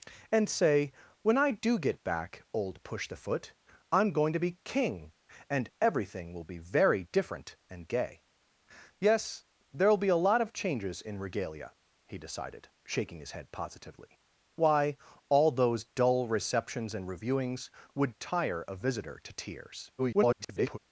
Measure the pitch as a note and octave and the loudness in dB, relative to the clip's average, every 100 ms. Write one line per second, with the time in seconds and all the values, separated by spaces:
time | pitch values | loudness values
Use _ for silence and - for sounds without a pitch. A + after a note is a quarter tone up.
0 | - - - A3 G#3+ - E3 D3 C#3+ - | -20 -20 0 2 2 4 6 6 2 -6
1 | - _ G#3+ B3 C#4+ G#3 A3+ A#3 C#3 F#2+ | -20 _ 2 4 2 2 0 2 2 0
2 | F#2 E2 F2 - _ A2+ F#2+ F2+ - G#2+ | -2 -4 -4 -14 _ -4 -4 -6 -10 -10
3 | - - G2+ D3 - _ _ - _ F3+ | -8 -10 -4 -4 -4 _ _ -20 _ 2
4 | G#3+ D3+ D3+ D#3+ F3 F3 - C4+ A3 F#2 | 2 2 2 2 -2 -4 -4 -2 -2 -4
5 | D#2+ _ _ - - C#3 A#2 _ A3+ D3+ | -12 _ _ -20 -4 -2 -2 _ 0 2
6 | G2 F#2+ E2+ F2 E2 F2 E2+ B2+ D3 G#2+ | -4 -8 -10 -10 -10 -12 -2 2 4 2
7 | F2+ G3 F#3 D#2+ - - _ F2+ E2 A#2+ | 0 -2 -2 -10 -12 -20 _ -16 -4 -4
8 | F#2+ - _ _ _ _ _ - - _ | -4 -8 _ _ _ _ _ -20 -20 _
9 | G3 A3 - - _ _ _ C#3 G3 G#3 | 2 2 0 -14 _ _ _ 2 4 4
10 | G3 E3+ F#3 A#3 A3+ - F#3+ B2+ G2 F2 | 4 4 4 2 0 -4 -4 -2 -4 -6
11 | G#2+ G2+ G2 G2+ F2 D#2 B1 _ _ _ | -8 -6 -4 -4 -4 -6 -14 _ _ _
12 | _ F#2+ D#2 - C2+ - - _ - - | _ -12 -10 -8 -8 -12 -20 _ -4 -4
13 | G#2+ E2+ C#2 E2 D2 - E2 - - - | -4 -8 -12 -14 -12 -10 -10 -10 -18 -18
14 | - _ _ _ _ - D#3+ D3+ D3 C#3 | -20 _ _ _ _ 2 4 4 2 -4
15 | - - _ C#3 D#3 B2 B2 A#2 - - | -18 -20 _ 6 6 6 4 4 -4 2
16 | B2 B2+ A#2+ A2 - A#2+ - B2+ A2+ G#2 | 4 4 2 -2 2 -2 -2 -6 -6 -6
17 | F#2 F2 A2+ C3+ B2+ B2+ - - - - | -6 -6 -2 -2 -2 -6 -10 -18 -12 -2
18 | C#3 - - F3+ C#3 E2+ E2 F#2+ B2 A#2 | -2 -2 -4 -2 -2 -4 -6 -4 -4 -4
19 | D#2+ - - - - D2+ - - - - | -8 -14 -14 -12 -10 -12 -14 -16 -16 -4
20 | F3+ - - - - - - - _ | 0 2 2 0 -6 -4 -4 -4 _